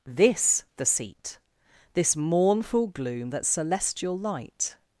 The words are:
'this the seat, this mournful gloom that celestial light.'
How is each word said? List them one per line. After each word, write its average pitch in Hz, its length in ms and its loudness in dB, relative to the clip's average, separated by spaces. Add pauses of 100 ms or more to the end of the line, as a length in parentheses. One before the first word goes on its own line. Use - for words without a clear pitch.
'this 175 580 2 (140)
the 135 80 -4
seat, - 540 -4 (540)
this - 220 2
mournful 190 720 2
gloom 123 420 -6
that 135 160 -6
celestial 180 720 -2
light.' 190 580 -6 (240)